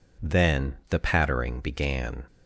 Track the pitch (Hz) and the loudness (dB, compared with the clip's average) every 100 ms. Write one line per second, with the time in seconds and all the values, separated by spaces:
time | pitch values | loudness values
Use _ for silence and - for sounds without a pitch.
0 | _ - 78 87 87 69 67 - _ 85 | _ -10 0 4 4 4 0 -6 _ -2
1 | - 82 71 64 60 60 - 65 73 65 | 2 2 2 0 -2 -4 -6 -2 -2 -2
2 | 58 60 - _ | -4 -8 -14 _